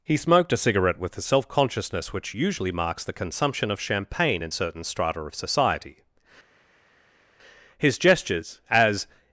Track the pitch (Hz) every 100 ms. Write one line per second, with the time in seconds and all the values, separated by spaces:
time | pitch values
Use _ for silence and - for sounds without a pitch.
0 | - 151 - 175 170 117 123 101 92 85
1 | 87 - - 135 - - 135 - - 92
2 | - 98 - 101 180 - 92 87 85 85
3 | - - 92 - 143 - 110 101 - 101
4 | 98 - 165 92 82 - 85 82 82 -
5 | 82 82 76 - - - 123 78 69 -
6 | _ _ _ - _ _ _ _ _ _
7 | _ _ _ _ - - - _ 147 -
8 | 175 180 - 85 - - _ 117 110 101
9 | - _ _